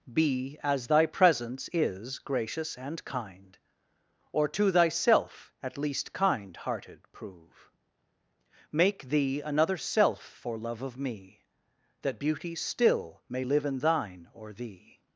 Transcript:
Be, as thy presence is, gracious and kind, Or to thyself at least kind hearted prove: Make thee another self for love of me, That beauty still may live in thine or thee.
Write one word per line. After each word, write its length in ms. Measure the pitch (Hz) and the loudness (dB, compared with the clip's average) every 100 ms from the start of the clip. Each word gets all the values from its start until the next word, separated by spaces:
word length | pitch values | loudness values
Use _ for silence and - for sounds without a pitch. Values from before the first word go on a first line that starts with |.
| - | -2
Be, 460 | 120 156 127 135 147 | 0 2 0 -4 -4
as 240 | 147 143 120 | -2 0 4
thy 180 | 156 | 4
presence 640 | 160 - 180 151 117 131 - | 4 6 6 6 -4 -8 -4
is, 480 | 170 127 95 117 135 | 0 0 -2 -10 -12
gracious 580 | - 131 113 - 156 - | -4 -2 -2 -4 -6 -8
and 260 | 131 160 | -8 -8
kind, 540 | - 131 104 92 98 - _ _ _ _ _ _ _ | -6 -6 -6 -14 -20 -20 _ _ _ _ _ _ _
Or 160 | 151 147 | 0 0
to 220 | - 208 | 2 4
thyself 800 | 170 170 - - 185 90 - - _ | 4 4 2 4 4 4 -16 -20 _
at 160 | 131 - | -8 -4
least 360 | 147 135 - | -4 -4 -8
kind 420 | - 190 123 98 | 0 0 0 -4
hearted 460 | 87 - 110 - 82 _ | -8 -6 -6 -8 -20 _
prove: 580 | - 107 90 85 _ _ _ _ _ _ _ _ _ _ _ _ | -12 -12 -12 -20 _ _ _ _ _ _ _ _ _ _ _ _
Make 380 | 151 190 196 127 | 2 2 2 -2
thee 320 | 151 139 139 | 0 2 -2
another 360 | 151 147 160 180 | -2 0 2 0
self 440 | - 220 175 - | -2 4 4 2
for 360 | - - 123 113 | -14 -10 -8 -6
love 240 | 117 113 | -6 -6
of 140 | 131 120 | -8 -4
me, 440 | 135 107 95 _ _ _ _ _ _ _ | -6 -6 -12 _ _ _ _ _ _ _
That 140 | 139 110 | -6 -2
beauty 380 | 143 151 175 | -2 -2 -4
still 680 | 165 - - 240 127 85 - _ | -6 -8 4 4 4 -2 -14 _
may 160 | 131 | -4
live 240 | 127 147 | 2 2
in 140 | 139 135 | 2 0
thine 500 | 151 165 104 90 85 | 2 2 -2 -10 -18
or 180 | 110 107 | -16 -14
thee. 480 | 101 120 92 - _ _ | -10 -12 -12 -20 _ _